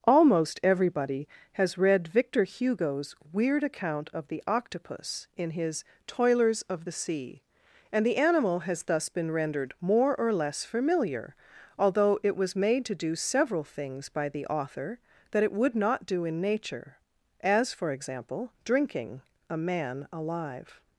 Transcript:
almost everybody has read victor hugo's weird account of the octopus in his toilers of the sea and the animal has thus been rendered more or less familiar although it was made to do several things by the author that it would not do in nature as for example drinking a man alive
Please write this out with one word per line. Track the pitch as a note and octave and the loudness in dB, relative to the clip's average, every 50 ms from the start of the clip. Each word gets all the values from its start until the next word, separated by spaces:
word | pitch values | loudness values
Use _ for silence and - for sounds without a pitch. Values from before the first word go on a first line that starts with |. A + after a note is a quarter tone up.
| - | 6
almost | A3+ C4 D4+ E4+ C#4+ G3+ E3 D#3+ - - - - | 8 8 8 8 8 8 6 4 0 -2 0 4
everybody | F#3 F#3+ F3+ F#3+ F3 - D#3 E3 D#3 C#3 C3+ D3 _ - - - _ _ | 4 4 4 2 0 0 -2 -4 -2 -4 -6 -6 _ -16 -20 -20 _ _
has | - G3 F3+ - | 0 0 0 2
read | F3 F#3+ G3 G3 F#3+ E3+ | 2 4 4 4 4 2
victor | D#3+ D#3+ A3+ C4 _ - B3+ F#3+ | 2 0 0 0 _ 0 0 0
hugo's | - - - B3 B3+ A#3+ F3 E3+ D3 C#3 C#3 C#3+ - - _ - D3 | 0 -2 -2 0 0 0 0 0 -2 -2 -4 -6 -8 -12 _ -20 -6
weird | D#3+ G3+ A#3 C4 C#4+ D4 D4 | -2 0 2 2 2 0 0
account | C#4+ - - G3 E3 D3+ D3 D#3 - - | -2 -4 -4 -4 -2 -2 -4 -6 -6 -8
of | E3 D3+ _ | -10 -8 _
the | D#3+ D#3 - | -10 -6 -2
octopus | - G#3 A#3+ - - - E3+ _ - - - - - - - - _ _ | -2 -2 -2 -2 -6 -14 -14 _ -10 -12 -10 -10 -10 -10 -10 -12 _ _
in | - F3 E3 | -6 -6 -4
his | D#3 F3 E3 D#3+ D#3 - - _ _ _ _ | -4 -4 -4 -4 -4 -8 -12 _ _ _ _
toilers | - - - B3 B3 A#3+ A#3+ A#3 A3+ A3 A3 - | -12 -2 2 4 4 4 6 4 2 2 0 -4
of | - F#3+ D#3+ E3 | -6 -8 -6 -6
the | F3+ | -10
sea | D#3+ - - - E3 D3 B2+ A#2 - - _ _ _ _ _ _ _ - _ _ | -8 -8 -6 -4 -4 -6 -6 -10 -14 -18 _ _ _ _ _ _ _ -20 _ _
and | - G#3+ A3 | -2 2 2
the | A#3+ - | 2 2
animal | - C#4+ E4 F4 D#4+ B3+ F#3+ F3 F3 | 4 4 4 4 4 4 2 0 0
has | D#3 F3+ F3+ E3+ - | -2 -4 -4 -4 -2
thus | - E3 D#3 - - | 0 0 0 0 -2
been | _ F3+ E3 D#3+ | _ -4 -2 -2
rendered | D#3+ E3 D#3 D#3 D3+ C#3+ C3+ C3 - _ | 0 0 0 0 -2 -4 -4 -6 -8 _
more | F3 F3+ G#3 A3+ B3+ C#4+ - | 0 2 4 4 4 2 2
or | - A#3 A3+ | 0 0 0
less | G#3+ E3+ D3+ D3 D3 - - | 2 0 0 -2 -4 -6 -10
familiar | - - A#3 C4 D4+ F4+ F4 B3 D#3+ C3+ A2+ - - - _ _ - - - - - _ | -4 -4 -2 0 2 2 2 0 0 -2 -6 -8 -10 -18 _ _ -20 -20 -20 -20 -18 _
although | - G3+ G3 F3+ G#3 G3+ G3+ G3+ - - | 2 2 2 4 4 4 4 4 2 2
it | G3+ - | 0 0
was | F#3 F#3+ F#3 - | 0 -2 -2 0
made | F#3+ G3 G#3+ A#3+ C4+ B3 | 0 2 2 2 0 0
to | - G#3 | -4 -6
do | D#3 E3+ D#3+ E3 | -4 -2 -4 -4
several | - - - - C4 D#4 A#3+ G#3+ D#3+ D3 | -4 -4 -2 0 0 0 2 0 -4 -4
things | - - - C#3+ C3+ C3 C#3 C#3 | -6 -10 -10 -8 -8 -8 -10 -12
by | - _ D#3 D3 C#3+ | -8 _ -4 -4 -4
the | - D3 C#3 | -4 -6 -4
author | - D3+ D3+ C#3 C#3 - C3 C3 F3 A#3+ - _ _ _ _ _ _ | -2 -2 -2 -2 -4 -8 -8 -8 -8 -10 -12 _ _ _ _ _ _
that | - G#3+ G#3 | 0 2 2
it | - | 2
would | G3+ G3 A#3+ C#4+ A3+ | 2 2 2 2 2
not | A3+ G3+ A3 C4 - - | 2 2 2 0 -2 -2
do | - G3 F3 E3+ | -4 -2 -2 -2
in | E3 D#3+ E3 | -2 -2 -2
nature | F#3 G3+ G#3+ G#3+ - - - A#2+ - C#3 - _ _ _ _ _ _ _ _ _ | 0 0 -2 -2 -4 -8 -10 -10 -12 -14 -20 _ _ _ _ _ _ _ _ _
as | - F#3+ G3+ A3 A#3 - - | 0 2 2 2 2 0 -4
for | - F#3 D#3+ | -6 -4 -4
example | C3+ C3 - - C3 B2+ A2+ - B2+ E3+ B3+ A#3+ _ _ _ | -4 -6 -8 -8 -8 -10 -8 -8 -8 -8 -8 -10 _ _ _
drinking | - A#3+ C#4 D4 - - D3 A#2 F#2+ A2+ C3+ _ _ _ _ _ _ | 0 2 2 2 0 -2 -6 -6 -6 -12 -14 _ _ _ _ _ _
a | E3 | -6
man | D#3+ D#3+ F3+ F3+ F3 D3+ B2 B2+ C#3 C#3+ - - | -4 -2 -2 -2 -2 -4 -4 -6 -8 -10 -10 -10
alive | E3 D#3 D#3+ E3+ E3+ E3 C#3+ B2+ B2+ - - - - _ _ _ | -8 -6 -6 -6 -6 -6 -8 -10 -12 -14 -16 -20 -20 _ _ _